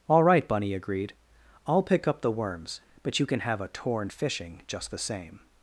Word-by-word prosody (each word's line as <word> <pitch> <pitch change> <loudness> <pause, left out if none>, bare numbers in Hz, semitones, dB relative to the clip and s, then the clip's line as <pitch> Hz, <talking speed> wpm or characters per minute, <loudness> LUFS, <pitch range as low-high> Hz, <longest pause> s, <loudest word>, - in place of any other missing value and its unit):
"All 160 +1 +8
right," 170 -4 +7
Bunny 105 -2 0
agreed. 95 +1 -4 0.5
"I'll 190 +1 +5
pick 180 -3 +2
up 150 -1 +1
the 120 -4 +2
worms, 95 -7 -5 0.2
but - - +1
you 145 - +3
can 135 -3 -1
have 115 -4 -1
a 95 - -6
torn 110 -1 -3
fishing 95 - -5
just - - -6
the - - -8
same." - - -6
115 Hz, 205 wpm, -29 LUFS, 100-150 Hz, 0.5 s, All